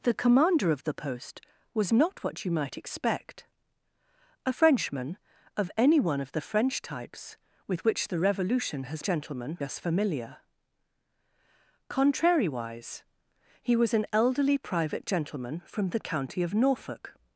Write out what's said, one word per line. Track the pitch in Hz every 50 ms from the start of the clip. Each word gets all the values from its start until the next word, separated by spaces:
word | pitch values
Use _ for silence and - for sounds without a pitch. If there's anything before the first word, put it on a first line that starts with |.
| -
The | 254 214
commander | - - 240 240 262 302 370 370 294 214 170
of | 151 139 _
the | 156 143
post | - - 147 127 123 - - - - _ _ _ _ _ _ _
was | 220 208 170 226
not | 226 302 381 - - -
what | - - - -
you | 185
might | 170 160 170 - -
expect, | - - - - - - 233 180 - - - - - - _ _ _ _ _ _ _ _ _ _ _ _ _ _ _ _ _ _ _ _
a | 254
Frenchman | 254 - 320 320 285 185 - - - 135 123 135 180 _ _ _ _ _ _ - _
of | - 196 175 -
any | - 247 285 330 311
one | 208 170 143 139
of | 139 -
the | - 156
French | - - - 214 240 262 - -
types | - - 147 127 120 - - - - - - _ _ _ _ _ _
with | - 185 165
which | - 226 - - -
the | - 185 165
Revolution | 170 196 196 202 185 185 247 254 - - - 135 131
has | 127 156 151
gentleman | - - 180 151 147 - 139 127 120 131 170 -
us | 143 135 - -
familiar: | - 175 165 190 214 202 165 127 113 120 139 - _ _ _ _ _ _ _ _ _ _ _ _ _ _ _ _ _ _ _ _ _ _ _ _ _ _ _ _ _ _
contrariwise, | - 269 269 285 277 - - 349 359 320 220 156 131 123 117 117 117 117 117 - - - _ _ _ _ _ _ _ _ _ _ _ _
he | _ - 240
was | 233 233 226
an | - 214 208 -
elderly | - 220 233 254 254 285 277 269 285
private | 277 - - 190 170 160 151 - - -
gentleman | - 196 170 151 - - 135 123 120 143 170 -
from | - - 220 196 180
the | 170 220
county | - - 170 147 135 123 - 180
of | 175 170 190
Norfolk. | 214 254 277 262 - - - 123 - - - - _ _ _ _